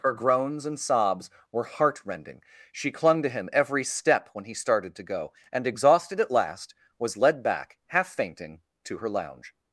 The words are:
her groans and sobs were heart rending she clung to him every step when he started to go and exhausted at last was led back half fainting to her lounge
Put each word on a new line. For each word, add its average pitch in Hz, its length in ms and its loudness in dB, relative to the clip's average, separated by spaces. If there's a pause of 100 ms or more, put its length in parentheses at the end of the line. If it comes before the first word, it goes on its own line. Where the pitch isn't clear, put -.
her 131 100 2
groans 131 520 0
and 151 140 -6
sobs 98 500 0 (220)
were 117 120 -4
heart 143 400 0
rending 73 380 -10 (300)
she - 200 -6
clung 160 300 4
to 143 80 -2
him 113 240 -6
every 139 300 2
step - 500 0
when 101 120 -10
he 113 80 -14
started 104 420 0
to 104 80 -12
go 87 300 -6 (180)
and 127 160 -4
exhausted 151 540 4
at 214 100 -2
last 95 420 -2 (260)
was 117 180 -4
led 135 260 2
back 87 440 -4
half 180 200 0
fainting 82 540 -8 (240)
to 95 140 -10
her 110 100 -6
lounge 78 440 -8 (200)